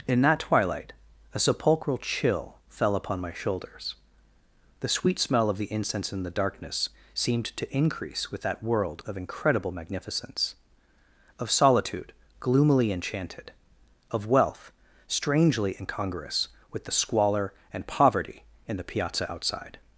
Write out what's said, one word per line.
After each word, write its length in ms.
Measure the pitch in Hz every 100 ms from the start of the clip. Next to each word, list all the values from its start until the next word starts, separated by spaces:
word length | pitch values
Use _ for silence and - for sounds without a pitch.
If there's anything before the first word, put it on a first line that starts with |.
| -
In 160 | 123
that 160 | 139 156
twilight 540 | - 139 95 80 - - - - -
a 60 | 107
sepulchral 600 | - 147 - 156 - 127
chill 580 | - - 135 90 - - _
fell 280 | - 110
upon 260 | 98 - 95
my 100 | 87
shoulders; 680 | - 110 92 - - - - _ _ _ _ _ _ _ _
the 80 | 120
sweet 320 | - 180 180
smell 280 | - 123 107
of 120 | 98
the 120 | 104
incense 400 | 107 104 104 92
in 120 | 98
the 80 | 90
darkness 580 | 85 98 - 78 - - - -
seemed 320 | - - 120
to 320 | 113 - - 135
increase 540 | 156 - 73 - -
with 120 | 101
that 220 | 101 92
world 400 | 110 113 90 76
of 120 | - 95
incredible 560 | 92 - 151 117 90
magnificence, 840 | 90 82 95 - - - - - - _ _ _ _ _ _ _ -
of 140 | 117
solitude 640 | - 139 120 - 90 - - _ _
gloomily 540 | 131 131 151 135 113
enchanted, 580 | 92 - 101 90 - - - _ _ _ _ _
of 160 | 113
wealth 460 | 104 131 87 - - _ _ _ _
strangely 680 | - - 147 165 113 98 -
incongruous 680 | 98 - 98 87 71 - - - _
with 140 | -
the 80 | -
squalor 600 | - - 113 104 104 98 - _
and 120 | 98
poverty 600 | - - 143 104 - - - - -
in 80 | 98
the 80 |
piazza 440 | - 107 87 - 90
outside. 500 | 85 - - - - _